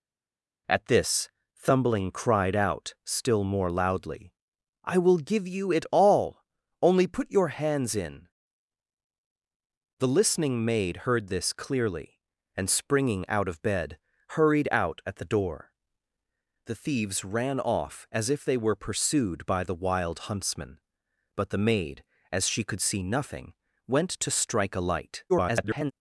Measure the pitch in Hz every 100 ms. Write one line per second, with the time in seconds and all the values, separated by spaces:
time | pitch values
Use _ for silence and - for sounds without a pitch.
0 | _ _ _ _ _ _ - 98 - 117
1 | 80 - - _ _ _ - 131 120 107
2 | 92 - - 107 95 101 101 73 - -
3 | - - - 110 98 98 90 87 92 95
4 | 80 - 87 _ _ _ _ _ - 180
5 | 180 180 135 214 180 190 196 160 - 151
6 | 202 160 90 - _ _ _ _ 165 185
7 | 180 - 277 202 170 127 151 147 120 107
8 | 82 71 82 _ _ _ _ _ _ _
9 | _ _ _ _ _ _ _ _ _ _
10 | 131 147 220 - 147 120 113 113 92 85
11 | - 120 98 92 - - - 135 113 85
12 | - _ _ _ _ - 95 - - 139
13 | 135 98 90 104 92 85 110 95 78 -
14 | _ _ _ - 156 151 143 117 90 -
15 | - - 85 110 92 73 - _ _ _
16 | _ _ _ _ _ _ - 113 - 131
17 | 104 98 95 113 127 135 120 98 73 -
18 | - 113 110 143 - 131 110 104 - 98
19 | - 151 107 80 - 92 92 87 92 92
20 | 85 82 - 101 - - 65 71 _ _
21 | _ _ _ - 98 98 110 110 78 67
22 | _ _ _ 92 - - 107 101 - 104
23 | 92 127 139 65 - _ _ _ - 135
24 | 180 - - - - 110 101 95 90 82
25 | - - - 185 90 117 98 123 147 _